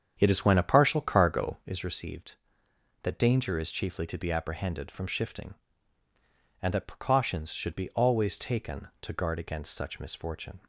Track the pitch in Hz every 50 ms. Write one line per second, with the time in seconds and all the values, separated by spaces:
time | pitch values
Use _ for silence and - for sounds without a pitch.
0 | _ _ _ - 101 98 98 - - 104 98 92 90 - - 139 147 - - 156
1 | - - - 101 90 82 - - 50 - - - _ - 95 - - 90 - -
2 | - 82 80 80 _ - - _ _ _ _ _ _ _ _ _ _ _ _ _
3 | - - - _ 120 117 127 131 - - 90 80 80 - - - 104 92 - -
4 | 85 - - 85 - 85 82 82 - - 80 - 98 92 87 - 69 - - -
5 | 92 92 - - 117 - - - - - - _ _ _ _ _ _ _ _ _
6 | _ _ _ _ _ _ _ _ _ _ _ _ - 92 90 95 - - - _
7 | - - 131 135 123 - - 80 78 - - - - 107 - - 92 - _ 113
8 | 120 127 123 113 107 98 - - - - 123 110 - - 73 - 87 - _ _
9 | - - 82 - 90 82 82 85 80 - 80 78 73 - - - - - - -
10 | - - - - - 82 80 - - - - - -